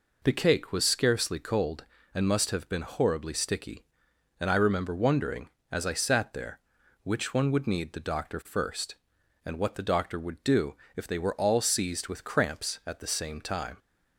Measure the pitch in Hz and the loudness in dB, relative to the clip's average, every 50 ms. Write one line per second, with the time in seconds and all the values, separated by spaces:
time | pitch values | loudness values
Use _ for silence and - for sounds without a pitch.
0 | _ _ _ _ _ 135 135 - - 175 147 - - - - 92 - - - - | _ _ _ _ _ 2 2 4 4 4 4 4 2 -4 -2 0 2 2 2 4
1 | - 123 117 113 - - - 80 _ - 113 107 90 76 80 - - _ _ _ | 4 4 4 2 0 -2 -4 -6 _ 0 2 2 2 0 -2 -8 -12 _ _ _
2 | _ _ _ 95 98 98 101 104 - - - 87 - _ 98 85 80 - - - | _ _ _ 0 2 4 4 2 2 0 -2 -4 -2 _ -4 -4 -4 -6 -2 2
3 | 139 101 82 80 76 80 76 - - - 101 - - - - - _ _ _ _ | 2 2 2 0 -4 -6 -4 -4 -2 -2 -2 -4 -4 -12 -14 -14 _ _ _ _
4 | _ _ _ _ _ _ _ _ 85 95 92 98 104 104 98 92 92 90 87 90 | _ _ _ _ _ _ _ _ 0 2 4 6 6 4 4 2 -2 -4 -2 2
5 | 110 131 151 147 - 139 - - - - _ _ _ _ - 87 85 92 82 - | 2 4 4 2 0 -2 -6 -8 -10 -14 _ _ _ _ -6 -4 -2 -2 -2 -2
6 | - - 135 117 104 - - 67 60 57 - _ _ _ _ _ _ _ _ _ | 0 2 2 2 0 -4 -8 -8 -8 -8 -10 _ _ _ _ _ _ _ _ _
7 | _ 92 107 - - - - 127 139 139 135 143 139 117 98 87 85 80 - 82 | _ -4 -2 -2 -2 -2 0 0 2 2 2 0 0 0 0 0 -2 -4 -8 -6
8 | 78 - 80 76 - - - 80 - - - 104 - - - - - - - _ | -4 -2 -2 -2 -4 -6 -10 -10 -10 -4 -2 -2 -2 -2 -4 -6 -8 -8 -10 _
9 | _ _ _ _ _ _ _ _ _ 82 80 80 98 104 - - 98 95 90 87 | _ _ _ _ _ _ _ _ _ -8 -4 -2 -2 -2 -2 -4 0 2 2 2
10 | 92 - - 85 82 87 82 - _ - 139 110 78 71 - _ - - _ - | 2 -2 -6 -6 -6 -6 -8 -2 _ 4 4 4 2 0 -6 _ -20 -12 _ -10
11 | - - 90 85 82 95 - - 98 104 113 120 117 - - - 95 90 87 - | -6 -4 -4 -2 -2 -2 -2 2 2 2 4 4 2 2 0 0 0 -2 -4 -6
12 | - - 87 - - - - 151 107 76 76 - - - - - _ 85 85 _ | -6 -8 -10 -10 -8 -2 0 0 0 0 -2 -6 -6 -8 -8 -6 _ -10 -10 _
13 | 92 - - - 85 78 78 - - - 98 90 80 62 65 - _ _ _ _ | -6 -6 -4 -4 -4 -6 -8 -10 -6 -6 -4 -4 -4 -8 -10 -14 _ _ _ _
14 | _ _ _ | _ _ _